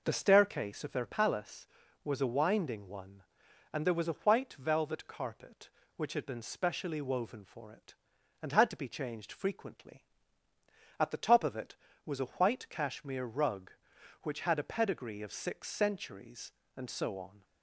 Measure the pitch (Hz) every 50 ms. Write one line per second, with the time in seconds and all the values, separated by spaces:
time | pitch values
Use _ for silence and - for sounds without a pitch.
0 | _ 165 139 - - - 196 202 202 202 - 151 110 104 104 - - 143 - 127
1 | 120 - - - 214 196 127 104 107 - - - - _ _ _ - _ _ _
2 | _ 147 143 117 135 120 120 139 151 175 208 214 175 135 117 104 101 92 98 98
3 | 92 98 98 98 - _ _ _ _ _ - - _ _ - 151 156 180 175 170
4 | 165 170 147 - - 208 220 254 262 _ - - 127 156 156 160 156 135 156 -
5 | - - - - 143 117 - _ - - - _ - - _ _ _ _ _ -
6 | 156 143 - 160 - - 127 117 113 - - - - 175 160 - - 175 160 151
7 | 143 127 131 127 117 110 - 107 98 - - 113 117 107 110 - _ - - _
8 | _ _ _ _ _ _ _ _ - 143 139 190 233 226 - - 147 120 - -
9 | 139 123 117 110 104 - - - - 196 190 - - 120 - - - - - 135
10 | _ _ _ _ _ _ _ _ _ _ _ _ _ _ _ _ - - - _
11 | 160 - - - - - 240 226 - 139 104 110 - - - _ _ _ _ _
12 | _ 160 143 131 131 - - - 175 208 254 - - _ - - 151 135 - -
13 | - 139 135 131 127 120 110 139 151 127 104 98 92 - - _ _ _ _ -
14 | - - - _ - 156 147 - - 180 160 147 139 - - - 226 190 170 -
15 | 127 117 104 104 104 101 - - - - - _ - - - - 208 208 202 196
16 | - - 110 98 107 - 120 - - - _ _ _ _ _ 139 127 123 - -
17 | 156 120 98 95 90 92 98 104 _ _ _ _